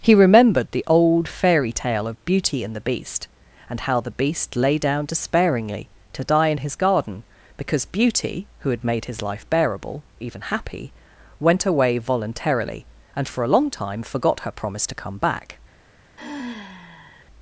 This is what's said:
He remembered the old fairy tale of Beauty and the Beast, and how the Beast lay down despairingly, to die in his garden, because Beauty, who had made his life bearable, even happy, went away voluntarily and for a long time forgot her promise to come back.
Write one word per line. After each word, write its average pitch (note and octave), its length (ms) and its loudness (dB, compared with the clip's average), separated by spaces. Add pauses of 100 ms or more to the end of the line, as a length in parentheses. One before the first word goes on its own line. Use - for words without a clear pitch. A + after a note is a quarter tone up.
He A3 120 8
remembered G3 560 8
the - 160 -2
old E3 400 4
fairy D#3 440 2
tale A2 360 -2
of A2+ 180 -8
Beauty F3 380 0
and G#2+ 120 -6
the G#2+ 60 -8
Beast, - 460 -6 (420)
and B2 120 -6
how B2+ 200 0
the A#2 80 -8
Beast - 460 -4
lay C#3 240 2
down D3 260 0
despairingly, A#2 840 -2 (240)
to C3+ 100 -8
die D#3 240 2
in D#3 100 0
his C#3+ 180 -8
garden, D3+ 480 0 (320)
because - 300 -4
Beauty, G3+ 640 -2 (140)
who C#3 100 0
had A#2 120 -2
made A#2 220 -2
his A#2 160 -10
life G#2 300 -8
bearable, C#3+ 520 -2 (160)
even A2+ 220 -10
happy, - 500 -8 (480)
went F3 280 4
away C3 320 2
voluntarily A#2 880 -2 (280)
and C#3 120 -4
for - 160 -4
a A#2 40 0
long C4 220 2
time G2+ 320 -6
forgot - 400 -2
her G#2+ 100 -6
promise G#2 360 -6
to - 80 -10
come G2 220 -10
back. - 420 -4 (1800)